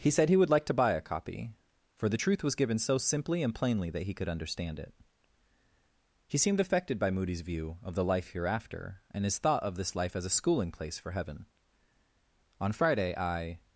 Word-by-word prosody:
He 150 - +5
said 155 +2 +5
he 190 - +8
would 185 -3 +6
like 150 0 +5
to - - 0
buy - - +4
a - - -2
copy 115 - -7 0.4
for 110 - -1
the 115 - 0
truth 195 - +2
was 145 -4 0
given 115 -6 +1
so 130 +4 +2
simply 150 +5 +1
and 120 -3 0
plainly 110 -8 -1
that 85 +2 -5
he 100 0 -6
could - - -5
understand 80 -1 -5
it. - - -12 1.4
He - - -1
seemed 200 +6 +5
affected 180 - 0
by 100 -2 +2
Moody's 90 -2 -3
view 80 -1 -7
of 95 - -9
the 95 - +1
life 90 -1 0
hereafter 100 +1 -5
and 100 0 -2
his 100 -1 +1
thought 155 -1 +3
of 100 -3 -4
this 95 0 -4
life 90 +1 -2
as 90 -1 -4
a 95 0 +4
schooling 165 - +2
place 80 +1 -8
for - - -10
heaven. - - -7 1.1
On 100 +2 0
Friday 105 - +2
I 85 -1 -4
100 Hz, 210 wpm, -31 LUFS, 90-145 Hz, 1.4 s, he